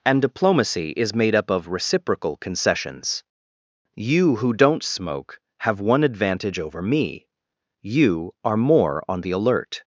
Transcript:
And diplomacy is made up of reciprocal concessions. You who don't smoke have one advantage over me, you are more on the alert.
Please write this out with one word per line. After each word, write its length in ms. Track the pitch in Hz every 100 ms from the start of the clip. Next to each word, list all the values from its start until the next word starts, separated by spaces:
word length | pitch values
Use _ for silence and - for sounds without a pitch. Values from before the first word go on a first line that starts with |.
And 160 | 127 135
diplomacy 680 | 127 - 190 175 107 - 80 -
is 160 | 110
made 220 | 113 110
up 160 | 107 98
of 160 | 95 85
reciprocal 680 | 90 - 185 - 98 85 73
concessions. 840 | - 90 104 85 - 67 - - _ _ _ _ _ _ _
You 420 | - 110 165 175 113
who 160 | 123
don't 300 | 110 139 165
smoke 560 | - - 90 69 - - _ _
have 200 | 117 101
one 240 | 101 131
advantage 560 | 151 101 98 92 104 92
over 220 | 78 85
me, 460 | 95 151 95 - _ _ _ _ _ _
you 520 | 101 131 127 82 87 _
are 140 | 117 107
more 460 | 127 156 82 71 -
on 140 | 92
the 100 | 90
alert. 520 | 92 113 110 - - _ _